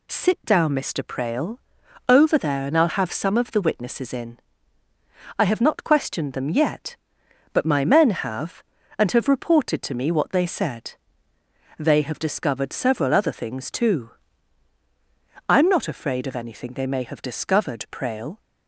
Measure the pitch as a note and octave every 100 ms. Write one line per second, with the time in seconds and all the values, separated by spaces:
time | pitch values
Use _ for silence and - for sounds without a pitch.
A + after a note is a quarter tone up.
0 | _ - - F4 - F#3+ D#3+ C3+ C3 -
1 | - - A#2+ A#2 E3+ A#3+ _ _ _ -
2 | - B3+ D4+ D4+ D3+ C#3 C3+ D#3+ F3 -
3 | F3 - G3 G#3+ A#3+ G#3+ E3+ - B2 -
4 | C3 B2 A#2 A#2 _ _ _ _ _ _
5 | _ _ - - F#3+ G3+ A#3 - - D4+
6 | - - D3 C3 C3+ G3+ C#4 - - -
7 | _ _ _ _ _ - D#3+ C#3+ C#3 D4
8 | C#4+ F3+ B2 A2 E3 - _ _ _ -
9 | G#3 A#3+ A#3 C#4 - D#4+ - D3+ - A#2+
10 | C#3 E3 - F3+ F3 - E3 A#2 - -
11 | _ _ _ _ _ _ _ - D#3 D3+
12 | D3+ D#3 D#3 - D3+ C3 C3+ - B3+ C4
13 | C3+ D#3+ F3 - A#2 B2+ - - A#3 D#3+
14 | A2+ _ _ _ _ _ _ _ _ _
15 | _ _ _ - - F#3 F4 F4 - C3
16 | C#3+ B2+ B2+ B2 A#2 A2 A#2+ - C3+ C3+
17 | B2 C3 B2 - - F#3+ F#3 A#2 - -
18 | B2+ A2 B2 G#3+ _ _